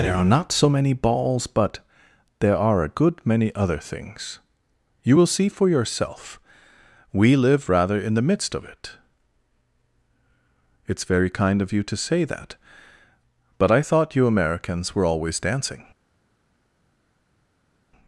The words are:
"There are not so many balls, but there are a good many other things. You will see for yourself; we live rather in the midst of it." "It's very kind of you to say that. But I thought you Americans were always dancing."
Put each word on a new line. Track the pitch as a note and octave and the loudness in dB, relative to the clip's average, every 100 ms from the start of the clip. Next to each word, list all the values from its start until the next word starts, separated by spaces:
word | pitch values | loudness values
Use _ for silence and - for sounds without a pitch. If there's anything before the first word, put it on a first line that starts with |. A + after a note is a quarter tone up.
"There | F#2 | -2
are | F#2 | 2
not | F2+ C3 - | 4 2 2
so | - D3 | 2 2
many | C#3 C#3 | 4 0
balls, | C3 A#2 B2 C3 B2+ | 2 0 0 -2 -2
but | - A#2 G2+ - _ _ _ _ _ _ | -2 0 0 -2 _ _ _ _ _ _
there | G#2 F2+ | 0 2
are | A2 G2 | 2 2
a | D2+ | 0
good | - D#3+ E3 | 2 0 2
many | A2+ A2+ A2 | 0 2 0
other | - F#2+ D#2 | 0 -2 -2
things. | - - E2+ - - - _ _ _ _ _ _ | -6 -12 -12 -14 -16 -16 _ _ _ _ _ _
You | - | 2
will | D3 F3 | 4 4
see | - G3 | 2 -2
for | - F#3+ | 0 0
yourself; | D#3 A2 - - - - - _ _ _ _ _ _ _ | 2 -2 -4 -8 -8 -20 -20 _ _ _ _ _ _ _
we | F#2+ A2+ | 2 4
live | C#3 B2 C#3+ - | 4 4 2 2
rather | F2+ F2+ G#2 | 0 2 -2
in | G#2+ | -2
the | A2 C3+ | 0 0
midst | G3+ - | -2 -4
of | - | -8
it." | - - - - _ _ _ _ _ _ _ _ _ _ _ _ _ _ _ _ _ _ - | -10 -20 -20 -20 _ _ _ _ _ _ _ _ _ _ _ _ _ _ _ _ _ _ -10
"It's | F#2+ | -8
very | - F#2 F2+ | -2 0 0
kind | - G2 G2+ | 0 0 0
of | F#2+ | 0
you | G#2 | -4
to | G2+ G#2+ | -4 -8
say | - E3+ | -4 -2
that. | D3+ - - - _ - - _ _ _ _ _ _ _ | -2 -6 -12 -20 _ -20 -20 _ _ _ _ _ _ _
But | F#2+ | 2
I | A#2 | 2
thought | D3+ D#3+ D#3 | 2 0 0
you | C3 | 0
Americans | B2 G#2+ D#2+ E2+ - F2 F2 | 2 2 0 -4 -6 -6 -4
were | G2+ | -2
always | F2 E2 E2 - | 0 0 -4 -4
dancing." | F#2+ C3+ - C2 - _ _ _ _ _ _ _ _ _ _ _ _ _ _ _ _ _ _ _ _ _ | -4 -4 -8 -12 -20 _ _ _ _ _ _ _ _ _ _ _ _ _ _ _ _ _ _ _ _ _